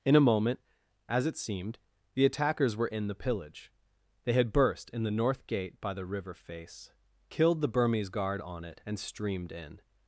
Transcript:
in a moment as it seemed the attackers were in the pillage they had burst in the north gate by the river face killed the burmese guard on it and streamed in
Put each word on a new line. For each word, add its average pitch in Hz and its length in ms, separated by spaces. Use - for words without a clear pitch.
in 135 120
a 151 60
moment 117 380
as 127 180
it 156 120
seemed 101 400
the 135 100
attackers 139 500
were 113 120
in 107 200
the 101 80
pillage 95 560
they 120 100
had 120 200
burst 123 380
in 113 120
the 107 80
north 117 360
gate 95 320
by 101 140
the 92 120
river 92 280
face - 580
killed 165 320
the 147 60
burmese 113 420
guard 98 320
on 87 240
it - 220
and 107 120
streamed 95 540
in 82 280